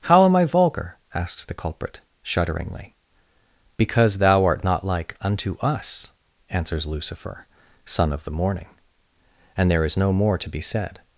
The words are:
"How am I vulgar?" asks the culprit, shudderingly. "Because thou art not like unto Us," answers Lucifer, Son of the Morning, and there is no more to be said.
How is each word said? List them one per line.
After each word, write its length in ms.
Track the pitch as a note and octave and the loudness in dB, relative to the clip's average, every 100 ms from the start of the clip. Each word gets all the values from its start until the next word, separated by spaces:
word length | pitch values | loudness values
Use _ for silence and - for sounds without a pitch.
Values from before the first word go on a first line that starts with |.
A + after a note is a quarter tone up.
"How 240 | - F3+ | 6 6
am 100 | F#3+ | 8
I 100 | F#3 | 4
vulgar?" 520 | E3+ F3 F3 - F2 - _ | 4 4 2 0 -10 -14 _
asks 300 | F2 F2 - | -6 -6 -6
the 100 | - | -8
culprit, 460 | - E2 - - - _ _ | -8 -8 -6 -10 -12 _ _
shudderingly. 760 | - - E2+ D#2+ - - - _ _ _ _ _ _ _ _ - | -4 -2 -2 -4 -8 -10 -16 _ _ _ _ _ _ _ _ -4
"Because 400 | A2 A#2+ A2+ G2 | 0 2 2 4
thou 260 | F#2+ G2 | 4 6
art 180 | F#2 C#2+ | 4 2
not 220 | F#2 F2+ | 0 -2
like 300 | F#2+ F2 E2+ - | -2 -4 -6 -6
unto 360 | G2 G2+ G2+ E2+ | -4 -2 -4 -4
Us," 520 | C3+ D3 - - - _ _ _ _ | -4 -2 -6 -6 -8 _ _ _ _
answers 360 | F#2 E2 D#2+ | -4 -2 -4
Lucifer, 600 | D#2 D#2 - - - - - _ _ _ | -4 -6 -8 -10 -14 -14 -20 _ _ _
Son 260 | - - D#2+ | -4 0 2
of 120 | C#2+ | 0
the 80 | - | -6
Morning, 360 | D#2 F#2+ F2+ - _ _ _ _ _ _ _ _ - | -2 -2 -2 -10 _ _ _ _ _ _ _ _ 0
and 140 | F#2 | 2
there 140 | E2+ | 4
is 120 | D#2 F#2+ | 2 0
no 160 | G2 | 0
more 240 | F#2+ G#2+ F#2 | 2 2 0
to 100 | F2+ | -4
be 120 | - | -8
said. 400 | - A2 F#2+ - _ | -6 -6 -6 -12 _